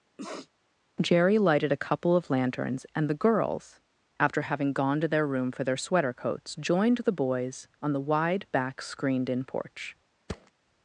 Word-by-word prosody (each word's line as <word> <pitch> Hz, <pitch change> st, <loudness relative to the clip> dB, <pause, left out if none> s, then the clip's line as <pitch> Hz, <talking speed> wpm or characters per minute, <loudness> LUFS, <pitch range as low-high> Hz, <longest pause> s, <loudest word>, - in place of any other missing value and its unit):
Jerry 180 Hz, +4 st, +5 dB
lighted 150 Hz, -7 st, +4 dB
a 140 Hz, -, +3 dB
couple 175 Hz, +6 st, +1 dB
of 175 Hz, -, -3 dB
lanterns, 130 Hz, -1 st, -1 dB
and 155 Hz, -1 st, -1 dB
the -, -, +2 dB
girls, 210 Hz, +5 st, 0 dB, 0.4 s
after 145 Hz, +1 st, +2 dB
having 145 Hz, -1 st, -1 dB
gone 140 Hz, +2 st, +1 dB
to 165 Hz, -, +1 dB
their 155 Hz, -1 st, +2 dB
room 130 Hz, -3 st, -2 dB
for -, -, -4 dB
their 130 Hz, 0 st, -1 dB
sweater 170 Hz, -2 st, +1 dB
coats, 120 Hz, -, -6 dB
joined 190 Hz, +10 st, +3 dB
the 235 Hz, -1 st, +1 dB
boys 130 Hz, -3 st, -3 dB
on 150 Hz, -1 st, 0 dB
the 140 Hz, -, -1 dB
wide, 160 Hz, +7 st, 0 dB
back, 130 Hz, -1 st, -2 dB
screened 130 Hz, -2 st, -2 dB
in 130 Hz, +1 st, -1 dB
porch. -, -, -9 dB
145 Hz, 160 wpm, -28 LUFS, 130-170 Hz, 0.4 s, Jerry